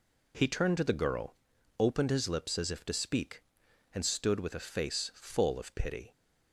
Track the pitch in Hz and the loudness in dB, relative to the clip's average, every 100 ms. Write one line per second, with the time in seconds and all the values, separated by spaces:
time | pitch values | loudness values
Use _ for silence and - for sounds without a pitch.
0 | _ _ _ - 131 - 180 170 160 78 | _ _ _ 0 0 4 2 4 2 2
1 | 76 62 55 _ _ _ _ - 117 135 | 0 0 -6 _ _ _ _ 2 4 4
2 | 139 135 117 82 - - 87 82 - - | 2 2 0 -2 -2 -4 -2 -4 -4 -4
3 | - 127 - - _ _ _ _ _ 98 | 0 -2 -2 -12 _ _ _ _ _ -4
4 | 90 - 107 101 87 90 - - 73 - | -2 0 0 0 -2 -6 -6 -4 -2 -4
5 | - - - - 85 64 - - - 57 | -6 -12 -6 2 2 0 -8 -4 -4 -4
6 | - _ _ _ _ | -12 _ _ _ _